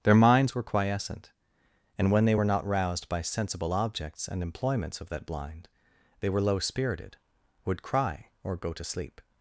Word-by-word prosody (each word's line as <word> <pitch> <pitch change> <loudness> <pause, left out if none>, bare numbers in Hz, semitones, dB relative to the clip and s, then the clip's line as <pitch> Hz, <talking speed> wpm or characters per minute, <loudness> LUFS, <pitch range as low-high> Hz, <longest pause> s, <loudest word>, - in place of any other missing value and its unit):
Their 105 - +8
minds 120 +4 +8
were 120 - -2
quiescent, 100 -1 -2 0.7
and 95 +1 +3
when 105 +1 +6
they 110 -1 +5
were 105 -1 +4
not 100 -1 +2
roused 95 -3 -1
by 85 -1 -2
sensible 85 -1 -2
objects 100 -6 -3
and 90 - -4
employments 120 +8 -3
of - - -12
that - - -7
blind, 80 +1 -9 0.5
they 100 - 0
were 100 +1 +1
low 100 -1 +2
spirited, 130 +7 -2 0.5
would - - -3
cry, - - -1 0.2
or 95 -2 -4
go 85 0 -5
to 85 +1 -10
sleep. 80 - -7
100 Hz, 180 wpm, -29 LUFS, 85-110 Hz, 0.7 s, Their